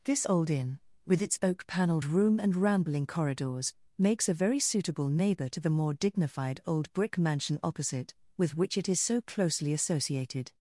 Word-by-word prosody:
This 280 +1 +1
old 170 -4 +2
inn, 135 -2 -2 0.3
with 185 0 +3
its 205 - +1
oak 185 -1 0
panelled 170 -5 +1
room 200 +9 +3
and 200 -3 +1
rambling 180 -7 +2
corridors, 135 -4 -2 0.2
makes 210 +3 +3
a - - +3
very 200 - +2
suitable 170 - +1
neighbour 165 -3 +1
to 150 - -7
the 165 -1 0
more 155 -1 +1
dignified 145 -8 -2
old 155 -3 -2
brick 200 +1 -2
mansion 150 -3 0
opposite, 145 -5 -3 0.2
with 165 -5 0
which 185 +3 0
it 195 -1 -1
is 185 -3 +3
so 235 +1 +2
closely 165 -9 -1
associated. 135 -5 -1
165 Hz, 175 wpm, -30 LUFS, 145-195 Hz, 0.3 s, with